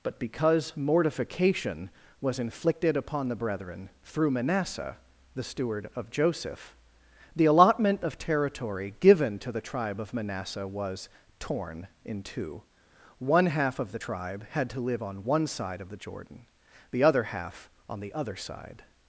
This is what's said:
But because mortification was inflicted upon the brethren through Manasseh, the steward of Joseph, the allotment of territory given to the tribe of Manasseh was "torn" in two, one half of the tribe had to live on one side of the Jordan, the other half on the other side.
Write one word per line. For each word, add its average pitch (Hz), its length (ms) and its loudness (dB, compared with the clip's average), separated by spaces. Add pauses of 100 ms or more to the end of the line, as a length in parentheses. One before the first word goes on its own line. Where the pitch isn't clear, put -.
But 127 160 -6
because 156 560 2
mortification 143 1120 2 (300)
was 135 200 -2
inflicted 151 580 0
upon 139 300 -4
the 120 80 -2
brethren 95 540 -6 (140)
through 151 280 0
Manasseh, 131 680 -2 (380)
the 131 80 -4
steward 107 520 -4
of 113 140 -6
Joseph, - 680 -2 (600)
the 165 100 6
allotment 196 580 6
of 165 140 -6
territory 113 840 -4
given 151 400 8
to - 120 -6
the 110 100 -4
tribe 110 380 -4
of 107 140 -8
Manasseh 98 540 -6
was 98 400 -6 (320)
"torn" 87 480 -6 (160)
in 104 200 -8
two, 92 400 -8 (560)
one 156 260 4
half 143 340 0
of 110 120 -4
the - 80 -8
tribe 98 540 -6
had 131 200 -2
to 127 80 -6
live 120 240 -2
on 98 220 -8
one 156 200 2
side 95 360 -6
of 92 80 -12
the 101 80 -12
Jordan, - 480 -14 (460)
the 127 120 4
other 135 200 6
half - 460 -8 (180)
on 107 120 -8
the 101 140 -8
other 123 220 -6
side. - 480 -12 (240)